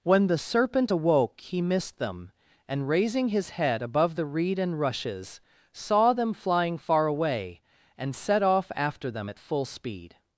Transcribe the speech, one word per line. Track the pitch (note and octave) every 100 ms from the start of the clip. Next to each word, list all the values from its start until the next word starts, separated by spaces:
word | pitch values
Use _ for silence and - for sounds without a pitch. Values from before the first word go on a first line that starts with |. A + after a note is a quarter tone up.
When | E3+ G3 G3
the | E3
serpent | - A#3 B3 C4 B3+
awoke | F3+ D#3+ D3+ A#2 -
he | - F3+
missed | F3 F#3 - _
them, | A#2 F2+ F2+ _ _ _ -
and | C#3 C3+
raising | E3 A3 B3+ B3+
his | G3+ -
head | - D3 A2+
above | A#2+ C3+ E3+
the | D#3+
reed | D3 D3+ F3 F#3+
and | F3+ D#3
rushes, | C#3+ A#2 B2 F#2+ F#2+ - _ _ _
saw | - - G#3 A#3
them | B3 A#3
flying | - F#3+ F3 E3+ E3+
far | - D#3 D#3
away, | D3 D#3+ A#2+ F#2 F2 _ _ _ -
and | C3+
set | B2+ - G#3
off | F#3+ F#3+ F#3 -
after | D3 - C3+
them | A2 G#2
at | G2+
full | - D3 C3
speed. | - B2 F#2+ E2+ _ _